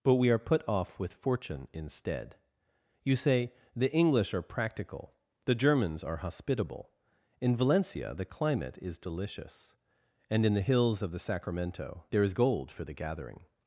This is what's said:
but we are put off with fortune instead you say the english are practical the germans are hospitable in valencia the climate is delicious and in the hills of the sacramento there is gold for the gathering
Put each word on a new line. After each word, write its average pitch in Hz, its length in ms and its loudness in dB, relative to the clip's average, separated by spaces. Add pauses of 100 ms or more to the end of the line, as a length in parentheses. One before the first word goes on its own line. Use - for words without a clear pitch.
but 131 120 6
we 127 140 4
are 117 100 6
put - 280 0
off 98 320 -2
with 90 140 -4
fortune 98 600 -4
instead 76 640 -8 (680)
you 135 120 2
say 127 380 0 (220)
the 123 160 0
english 151 420 4
are 92 80 0
practical - 720 -8 (320)
the 127 100 4
germans 113 480 2
are 80 140 -6
hospitable 90 760 -6 (480)
in 123 160 2
valencia 127 580 0
the 92 120 -4
climate 120 560 -4
is 87 160 -8
delicious - 760 -10 (540)
and 110 160 4
in 104 80 6
the 101 80 4
hills 117 440 2
of 87 80 -4
the 87 80 -6
sacramento 87 920 -6
there 104 120 4
is 95 120 2
gold 95 420 0
for 82 140 -10
the 76 80 -10
gathering 78 520 -8 (220)